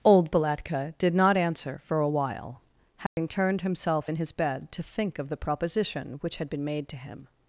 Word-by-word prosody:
Old 185 -6 +9
Balatka 150 -2 0
did 180 -2 +3
not 190 +2 +7
answer 165 -6 -1
for 160 - 0
a 145 -1 +3
while, 135 -3 -3 0.4
having 165 0 -4
turned 190 +1 +1
himself 165 -4 0
in 155 +1 -3
his 160 -3 -3
bed 140 +2 -2
to 170 - -3
think 200 -3 -4
of 145 -1 -5
the 150 - -4
proposition 150 - -2
which 170 - -3
had 160 -3 -6
been 145 -1 -4
made 150 -1 -4
to 145 - -8
him. 140 +2 -14
155 Hz, 200 wpm, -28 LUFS, 145-175 Hz, 0.4 s, Old